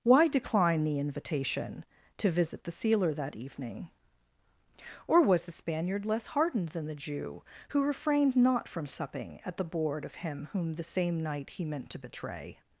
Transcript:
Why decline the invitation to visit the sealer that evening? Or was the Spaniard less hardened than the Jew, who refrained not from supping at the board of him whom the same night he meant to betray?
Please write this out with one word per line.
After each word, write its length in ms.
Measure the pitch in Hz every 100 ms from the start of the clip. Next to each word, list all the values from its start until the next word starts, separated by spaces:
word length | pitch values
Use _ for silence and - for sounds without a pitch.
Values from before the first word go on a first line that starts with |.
Why 240 | 233 262 330
decline 560 | 269 - 208 170 160
the 140 | 156 143
invitation 880 | 147 143 - 147 135 - 110 - - _ _ -
to 140 | 202
visit 320 | 165 165 -
the 80 | -
sealer 420 | - 220 220 180
that 220 | 143 139
evening? 540 | - 131 - 117 98 170 _ _ _ _ _ _ _ _ - - - -
Or 140 | 330
was 220 | 240 175
the 80 | -
Spaniard 560 | - - 160 180 202 208
less 180 | 220 -
hardened 420 | 277 330 247 165
than 180 | 165 151
the 80 |
Jew, 480 | 147 - 147 - - - - -
who 140 | 285
refrained 520 | 277 277 311 294 285
not 320 | 254 247 254 -
from 200 | 170 147
supping 540 | - 143 139 95 -
at 120 | - -
the 60 |
board 400 | 165 170 156 151
of 120 | 151
him 340 | - 165 147 -
whom 200 | 190 165
the 100 | 156
same 380 | 165 - 175 170
night 300 | 160 147 139
he 140 | -
meant 260 | 160 147 120
to 80 | 135
betray? 580 | 123 - 131 85 78 - _ _